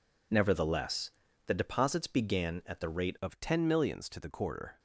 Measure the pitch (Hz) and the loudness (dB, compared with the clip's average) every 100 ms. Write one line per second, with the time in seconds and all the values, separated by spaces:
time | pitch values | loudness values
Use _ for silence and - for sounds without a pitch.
0 | _ _ _ 107 101 85 80 80 65 - | _ _ _ 4 4 4 2 0 -2 -6
1 | - _ _ _ - 95 - - 135 175 | -8 _ _ _ -4 -2 0 2 2 2
2 | - 135 107 95 85 87 - 87 82 80 | 0 0 2 0 0 -4 -8 -6 -4 0
3 | 92 - 90 - - 165 165 160 127 55 | -2 -2 -8 -6 -2 2 2 2 2 -2
4 | - - 82 - 92 50 - - | -10 -10 -12 -4 -4 -4 -10 -12